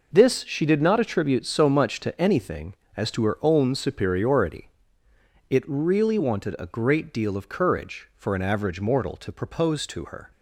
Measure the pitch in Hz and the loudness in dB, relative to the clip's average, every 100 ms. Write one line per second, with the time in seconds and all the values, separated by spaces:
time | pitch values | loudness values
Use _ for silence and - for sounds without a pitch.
0 | _ 165 247 - - - 151 156 160 233 | _ 6 6 4 -8 -4 2 4 4 2
1 | 220 - 147 127 - - 151 139 123 - | 0 -2 0 0 0 2 4 4 2 -2
2 | 110 - 185 165 - 76 80 - _ - | -8 -2 2 2 -2 -10 -10 -16 _ -6
3 | 107 - 107 - 151 160 131 135 139 - | -4 0 0 0 2 4 2 0 -4 -2
4 | 95 90 113 139 87 - - _ _ _ | -2 0 2 2 0 -4 -18 _ _ _
5 | _ _ _ _ _ 131 - 139 165 196 | _ _ _ _ _ -2 0 -2 0 2
6 | 220 214 139 101 104 82 90 - 117 156 | 2 2 0 -2 -4 -8 -8 -2 0 0
7 | 156 117 107 98 - - 180 90 - - | -2 -4 -2 -4 -8 -2 0 0 -4 -16
8 | - _ - 95 95 104 101 90 104 135 | -20 _ -4 -2 0 0 -2 -2 0 0
9 | 92 - - - - - 165 151 - - | -2 -8 -14 -10 -10 -2 -2 -2 -6 -10
10 | 71 - - _ | -10 -14 -18 _